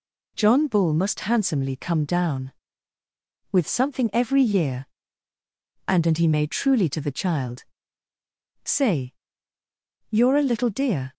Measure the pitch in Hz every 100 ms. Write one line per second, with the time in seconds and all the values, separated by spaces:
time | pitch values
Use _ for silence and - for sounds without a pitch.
0 | _ _ _ - 208 262 302 208 175 156
1 | 196 - 196 233 196 143 135 135 - 160
2 | 147 175 175 135 131 _ _ _ _ _
3 | _ _ _ _ _ 190 165 - 277 -
4 | 233 233 240 277 240 196 147 127 - _
5 | _ _ _ _ _ _ _ _ - 180
6 | 165 160 165 151 151 - 277 262 170 156
7 | 143 - 185 156 127 120 - _ _ _
8 | _ _ _ _ _ _ - - 262 151
9 | 127 _ _ _ _ _ _ _ _ _
10 | _ 214 247 285 285 233 240 208 277 156
11 | 135